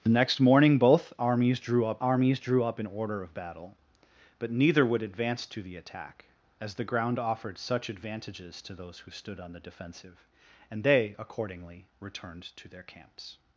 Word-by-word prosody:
The 115 - 0
next 120 +4 +3
morning 135 +2 +7
both 130 +7 +5
armies 120 +1 +1
drew 120 -1 0
up 110 -1 -6
armies 130 +1 +2
drew 125 -1 0
up 115 0 -5
in 110 - -6
order 105 0 -7
of 90 -3 -15
battle; 90 +3 -14 0.6
but 115 0 -8
neither 145 +3 +4
would 115 -1 -1
advance 120 +3 -5
to 110 - -11
the 90 -1 -15
attack, 85 - -16 0.3
as 105 -3 -11
the - - -6
ground 120 +1 -3
offered 115 -5 -6
such 120 -1 -5
advantages 105 -5 -12
to 100 - -15
those 90 -1 -16
who - - -21
stood 100 -2 -14
on 90 -1 -15
the 85 - -17
defensive; 90 0 -19 0.5
and 110 0 -10
they 110 -7 +3
accordingly 95 -5 -12
returned 95 -3 -14
to - - -19
their - - -19
camps. - - -18
110 Hz, 180 wpm, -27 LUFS, 95-120 Hz, 0.6 s, morning